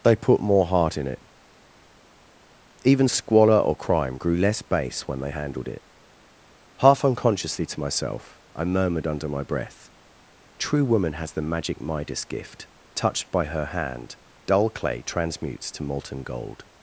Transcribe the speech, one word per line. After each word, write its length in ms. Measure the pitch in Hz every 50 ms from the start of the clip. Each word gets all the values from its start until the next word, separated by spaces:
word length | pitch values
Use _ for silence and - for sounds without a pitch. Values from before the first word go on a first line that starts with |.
| -
They 120 | 123 113
put 260 | - - - 131 -
more 240 | - 104 101 98 92
heart 320 | 87 92 90 82 80 -
in 80 | 80 69
it. 160 | 67 62 - - _ _ _ _ _ _ _ _ _ _ _ _ _ _ _ _ _ _ _ _ _ _ _ _ _ _ _ _ _ _ - -
Even 240 | 127 139 131 131
squalor 520 | 127 - - - - 110 110 107 107 110 104
or 160 | - - 76
crime 440 | - - - 92 80 71 64 64 65
grew 180 | - 85 85
less 240 | 87 95 101 107 -
base 480 | - _ 92 82 67 62 - - - -
when 120 | 67 65
they 100 | 69 71
handled 400 | 71 76 73 69 65 65 58 60
it. 140 | 50 - _ _ _ _ _ _ _ _ _ _ _ _ _ _ _ _ _ _ _ -
Half 260 | - 135 139 - -
unconsciously 600 | 135 123 - - 120 104 92 - 80 - - 85
to 140 | - - -
myself, 600 | 73 71 - - - 57 50 55 - - - - _ _ -
I 100 | - 85
murmured 420 | 90 92 95 95 90 85 82 73
under 220 | 78 76 73 78 73
my 160 | 71 69 71
breath, 460 | - 78 65 57 - - - - - - _ _ _ _ _ _ _ _ _ _ - _ -
"True 260 | - - - 147 143
woman 280 | 123 117 107 92 82
has 200 | 73 80 82 76
the 160 | - - 76 78
magic 320 | 82 82 78 - - -
Midas 440 | 62 80 80 73 73 - 69 - -
gift; 420 | _ - 57 - - - - - - _ _ _ _ _
Touched 340 | - - 113 - - - _
by 140 | - 90 80
her 220 | 76 80 78 73
hand, 500 | 73 - 87 78 67 62 60 58 57 - _ _ _ _ _ _
dull 260 | - 95 98 107 110
clay 320 | - - - 69 60 60
transmutes 680 | 64 - - 87 85 82 78 - 82 71 58 - - -
to 140 | - - 76
molten 400 | 71 69 69 - - 67 67 65
gold." 400 | - 62 60 55 52 53 - - - _ _